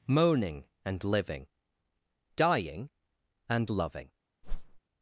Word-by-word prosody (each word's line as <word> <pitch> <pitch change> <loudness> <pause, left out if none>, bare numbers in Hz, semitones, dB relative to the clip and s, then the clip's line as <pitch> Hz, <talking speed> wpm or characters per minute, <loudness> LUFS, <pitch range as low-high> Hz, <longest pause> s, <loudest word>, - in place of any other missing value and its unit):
Moaning 130 - +3 0.2
and 95 -2 -5
living. 100 -10 -1 0.9
Dying - - +2 0.6
and 115 -1 0
loving. 105 -3 -4
100 Hz, 70 wpm, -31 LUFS, 90-120 Hz, 0.9 s, Moaning